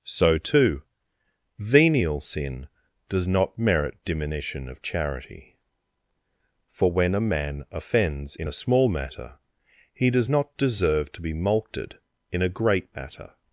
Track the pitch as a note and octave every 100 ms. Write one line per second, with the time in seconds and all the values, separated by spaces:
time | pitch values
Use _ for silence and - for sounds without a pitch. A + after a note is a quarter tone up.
0 | - - E2+ D#2+ - D3 A#2+ C#2 _ _
1 | _ _ _ _ _ - G#2 C#3 E3 D3
2 | E2 D2 - - C#2 B1+ C2 _ _ _
3 | _ F#2+ F2+ F#2 F#2+ - A2+ E2 D2 _
4 | - D#2 D2+ D2+ - C#2 C2 B1+ - F2+
5 | D2+ C2 - - - _ _ _ _ _
6 | _ _ _ _ _ _ _ - F#2 F2
7 | F2+ G2 A2 D#2 D2 C#2+ C#2 E2+ - A#2
8 | F2 C#2 C#2+ - D#2+ - - B2+ C3 D#2+
9 | C2 - A#1+ - _ _ _ _ _ -
10 | B2+ B2 A2+ D3 C#3+ - C#3 G#2 E2+ D2+
11 | D2 - E2 D#2 F#2+ A2 - - G1+ -
12 | _ _ _ F2+ F#2 F#2 A2+ F#2+ - -
13 | C2+ - - _ _